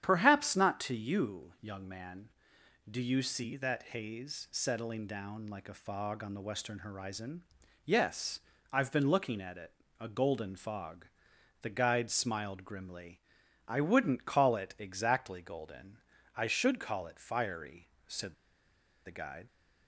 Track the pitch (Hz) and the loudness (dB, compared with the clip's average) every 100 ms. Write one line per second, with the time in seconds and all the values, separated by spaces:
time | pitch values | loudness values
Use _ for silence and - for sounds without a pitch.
0 | - 180 240 294 - 185 190 - - 120 | 6 8 8 8 4 6 4 4 -4 -2
1 | 113 196 120 92 87 - 110 98 92 92 | 0 0 0 -2 -12 -14 -10 -8 -8 -10
2 | 90 92 107 _ _ - - _ - 113 | -10 -10 -16 _ _ -20 -20 _ -8 -4
3 | 123 131 127 - 117 135 131 120 - 120 | 2 2 2 -4 -4 -4 -2 -4 -4 -8
4 | 107 113 139 - - - - 113 117 113 | -6 -8 -8 -10 -6 -2 0 0 -2 -4
5 | 104 104 101 110 107 101 - 95 - 101 | -4 -4 -4 -6 -8 -8 -10 -12 -6 -2
6 | 104 104 104 101 101 101 - 101 101 98 | -2 -2 -4 -6 -4 -6 -6 -10 -10 -8
7 | 95 98 117 170 - - - _ - 220 | -8 -8 -8 -10 -14 -20 -20 _ 2 2
8 | 123 - - - _ _ _ 131 135 151 | 2 -2 -8 -8 _ _ _ 0 2 4
9 | 139 151 - 107 92 87 85 _ _ _ | 4 4 2 -4 -6 -10 -14 _ _ _
10 | 113 107 139 127 104 95 - 104 82 87 | -8 2 2 2 -2 -6 -6 -6 -6 -12
11 | - _ _ _ _ _ 120 110 123 120 | -20 _ _ _ _ _ -6 4 4 4
12 | 113 - 123 107 104 95 98 98 92 87 | 2 0 2 0 -2 -6 -10 -10 -10 -10
13 | 87 87 _ _ _ _ - 123 151 254 | -12 -16 _ _ _ _ -2 0 6 6
14 | 202 123 - - 135 110 95 - 101 95 | 6 0 4 6 6 6 -4 -10 -10 0
15 | 113 127 - 90 87 85 78 65 95 110 | 2 2 0 -10 -8 -10 -10 -14 -16 -20
16 | _ _ _ - 113 - 254 277 - 101 | _ _ _ -4 0 2 2 2 -4 -4
17 | 85 - - 120 107 85 71 85 - _ | -4 -12 -4 -2 0 -4 -10 -14 -20 _
18 | _ - 98 - _ _ _ _ _ _ | _ -8 -8 -12 _ _ _ _ _ _
19 | - 85 76 73 107 _ _ _ | -16 -10 -8 -8 -16 _ _ _